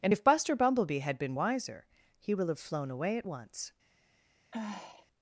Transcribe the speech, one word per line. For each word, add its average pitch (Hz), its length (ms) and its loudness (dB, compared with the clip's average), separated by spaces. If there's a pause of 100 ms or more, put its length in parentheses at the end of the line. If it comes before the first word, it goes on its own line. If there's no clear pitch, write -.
And 196 100 4
if 208 120 4
Buster 302 320 6
Bumblebee 233 440 2
had 135 200 -2
been 131 160 -2
wiser 165 540 -4 (320)
he 208 160 -2
will 185 140 0
have 151 100 -2
flown 143 320 -4
away 165 260 -2
at 233 100 -6
once. 139 480 -10 (1500)